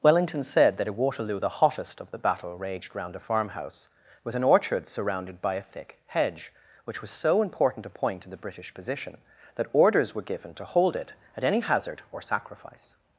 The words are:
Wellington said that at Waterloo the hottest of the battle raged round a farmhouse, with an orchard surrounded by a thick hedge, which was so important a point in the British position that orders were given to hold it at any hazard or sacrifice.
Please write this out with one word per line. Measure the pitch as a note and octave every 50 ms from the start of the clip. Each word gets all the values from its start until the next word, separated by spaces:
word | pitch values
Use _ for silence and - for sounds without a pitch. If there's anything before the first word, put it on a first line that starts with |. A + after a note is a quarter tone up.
| -
Wellington | D3+ D#3+ F3 F3+ E3+ - D3+
said | C3 - - E3 C#3+ A2 F#2+
that | G2+ G2+
at | G#2+ G2+
Waterloo | G#2+ B2+ C3+ B2+ - A2 G#2+ G#2 G2
the | G2+ F#2+ - -
hottest | D#3+ D3 - - F2 - - -
of | G2 G2
the | -
battle | - - G#2 F2+ F2+ - F2 F2
raged | F2+ G2 G2 F#2+ F2+ - - -
round | G2+ F2+ F2+ F2+
a | F#2
farmhouse, | - - A2+ A2 G#2+ G2+ F2+ F2 D2 - - - - _ _ _ _ _ - _ _
with | B2 A2+
an | B2 B2+
orchard | C3 E3+ G3+ - - A#2 F#2 E2+
surrounded | - - A#2+ G2+ G2+ G2 F#2 F#2 F#2 F#2 F#2
by | - G2 F#2+
a | G2
thick | G2 _ - D#2+ C#2+ - - _ _
hedge, | _ - E3+ C#3+ G#2 E2 D#2+ - - _ _ _ _ - _ _
which | - A2 -
was | - G#2+
so | - - - D#3 F3 G#3
important | A3 F3+ - - D3 B2+ - A#2 G2+
a | G2+
point | - - - A#2 F#2+ F#2 -
in | F#2+
the | F#2
British | F#2 - G2+ F2+ - - - _
position | - F2+ A2+ C#3 C#3+ - - - _ _ _ _ _ - - _
that | - - - -
orders | C#3+ E3+ G#3 G#3+ F3 B2 G2+ -
were | A2
given | F#2+ - F#2+ E2 - F2 E2
to | - G2
hold | - - - F3 F2+ D#2+
it | D#2+ D2+ - - _ _ _ _
at | A2 A#2
any | C#3 F#3+ A#3+
hazard | A3+ - C#3+ G#2 - - D2+ - - _ -
or | -
sacrifice. | - - A2 G2+ - - - - - - - - - - _ _ _ _ _